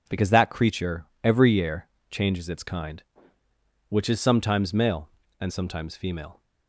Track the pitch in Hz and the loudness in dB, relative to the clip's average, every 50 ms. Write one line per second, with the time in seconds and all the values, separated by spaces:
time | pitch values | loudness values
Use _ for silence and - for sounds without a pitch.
0 | _ _ 127 - 107 92 107 113 113 - - - 120 110 - - 90 87 85 82 | _ _ -2 -2 2 4 6 4 4 4 0 0 0 0 2 -2 -6 -6 -6 -8
1 | 80 _ _ _ - 117 110 120 131 123 107 98 85 80 78 90 - _ _ _ | -10 _ _ _ 0 2 6 6 6 6 6 4 0 -2 -4 -8 -10 _ _ _
2 | _ _ - - 101 98 95 90 85 87 85 - - - 92 87 80 78 78 - | _ _ -4 -2 0 0 0 -2 -6 -8 -10 -10 -8 -8 -8 -8 -8 -10 -12 -14
3 | _ _ _ _ _ _ _ _ _ _ _ _ _ _ _ _ _ _ 101 104 | _ _ _ _ _ _ _ _ _ _ _ _ _ _ _ _ _ _ -2 -2
4 | - - 117 104 - 127 120 113 - 107 104 101 101 85 - 107 117 117 90 78 | 0 0 -2 0 2 2 2 2 2 0 0 0 0 0 0 0 0 0 0 -4
5 | 80 _ _ _ _ _ _ _ 95 92 - - 92 87 - 85 80 80 - - | -8 _ _ _ _ _ _ _ -8 -6 -4 -6 -6 -6 -6 -8 -10 -10 -12 -8
6 | - 92 87 80 76 76 - _ _ _ _ _ _ | -8 -8 -6 -8 -10 -14 -18 _ _ _ _ _ _